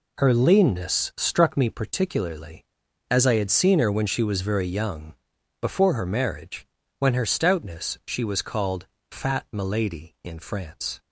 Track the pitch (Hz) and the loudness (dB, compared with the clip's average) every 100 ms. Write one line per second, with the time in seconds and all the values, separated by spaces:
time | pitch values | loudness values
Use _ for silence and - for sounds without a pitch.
0 | _ - 135 120 135 208 160 90 90 - | _ 0 2 4 6 6 6 2 -4 -4
1 | - - - - 165 - 120 - 110 - | -6 -6 -2 2 2 4 -2 -2 -6 -2
2 | 190 127 87 80 80 80 _ _ _ _ | -2 -2 -4 -6 -14 -18 _ _ _ _
3 | _ 123 127 113 101 - 185 180 113 104 | _ 2 4 2 2 2 4 4 4 2
4 | 107 - 107 98 95 104 90 92 110 78 | 0 0 0 0 0 0 0 -2 -4 -6
5 | 78 - _ _ _ _ 110 - 190 120 | -12 -18 _ _ _ _ -6 2 2 2
6 | 90 107 127 76 - - _ _ _ _ | -2 -2 -2 -6 -12 -16 _ _ _ _
7 | 135 123 113 - 165 190 104 82 - - | 0 0 -2 0 2 0 -4 -8 -10 -10
8 | - - 110 98 - 110 98 92 - _ | -8 -4 -2 -2 -4 -2 -2 -2 -6 _
9 | _ - 135 135 - 104 95 110 107 78 | _ -6 -4 -4 -6 -6 -2 -2 -2 -4
10 | 80 _ - 82 - 101 82 - - - | -12 _ -12 -12 -8 -8 -8 -10 -10 -10
11 | _ | _